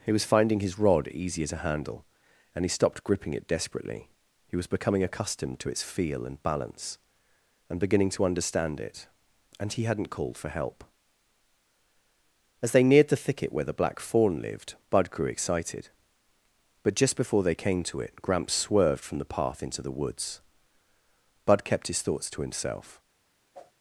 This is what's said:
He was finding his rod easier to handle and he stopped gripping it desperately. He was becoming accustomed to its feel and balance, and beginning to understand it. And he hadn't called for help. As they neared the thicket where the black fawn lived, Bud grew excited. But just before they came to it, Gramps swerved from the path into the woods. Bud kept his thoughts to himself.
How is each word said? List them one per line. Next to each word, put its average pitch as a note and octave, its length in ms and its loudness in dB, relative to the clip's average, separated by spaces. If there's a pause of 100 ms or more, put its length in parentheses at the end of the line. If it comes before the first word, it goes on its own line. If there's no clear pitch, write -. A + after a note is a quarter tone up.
He A2 60 0
was G#2+ 140 2
finding A2 360 4
his F#2+ 180 -4
rod F#2 280 6
easier E2 400 -4
to - 100 -4
handle D2 480 -4 (500)
and E2+ 100 0
he F2 40 0
stopped - 340 0
gripping G2 300 -2
it - 140 -6
desperately. - 600 -6 (400)
He F2 80 -2
was F2 100 -2
becoming G2 360 0
accustomed - 580 -6
to - 80 -4
its - 160 -6
feel C#2+ 420 -4
and C#2 160 -12
balance, - 560 -6 (680)
and F2+ 100 -6
beginning G2 320 4
to G2+ 140 0
understand E2+ 560 0
it. - 260 -14 (540)
And G#2 100 -4
he A2+ 140 -4
hadn't G#2+ 240 -2
called B1+ 300 -6
for - 100 -8
help. C#2+ 340 -6 (1800)
As A#2+ 100 -2
they B2+ 120 8
neared C#3+ 240 8
the C#3 100 2
thicket - 340 -4
where C2+ 140 -2
the D2+ 80 -6
black - 260 -2
fawn G2+ 400 2
lived, G#1+ 360 -10 (140)
Bud F#2+ 200 4
grew D2+ 160 -2
excited. - 640 -4 (920)
But G2 140 0
just - 220 2
before G#2+ 260 2
they E2+ 100 2
came F2+ 300 0
to C#2+ 160 -8
it, - 220 -10
Gramps F2+ 320 0
swerved E2+ 500 2
from - 140 -8
the C#2 80 -4
path - 360 -4
into C#2 200 -8
the C2+ 100 -8
woods. C2 480 -6 (1040)
Bud G2+ 220 6
kept - 220 -2
his F2+ 120 -4
thoughts - 300 -4
to - 100 -10
himself. B1 640 -8 (800)